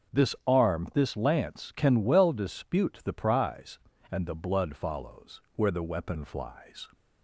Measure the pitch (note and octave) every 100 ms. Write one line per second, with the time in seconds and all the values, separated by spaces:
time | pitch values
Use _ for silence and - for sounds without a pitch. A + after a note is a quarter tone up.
0 | _ C#3 C3 - - C3 A2 E2 F2 C#3+
1 | C3+ G#2 A#2+ D#3+ D#2+ - - - C#3 A#2+
2 | G2+ F3 F3+ A#2+ F#2+ - - F3+ G3 -
3 | - - A2 B2 F#2+ - - - _ _
4 | _ F#2 E2+ D#2+ E2+ F#2+ F2 D2 E2+ D2
5 | A#1+ - - - _ - G#2 F2 E2 E2
6 | - D#2+ D2 D#2 A#1+ - - - - _
7 | _ _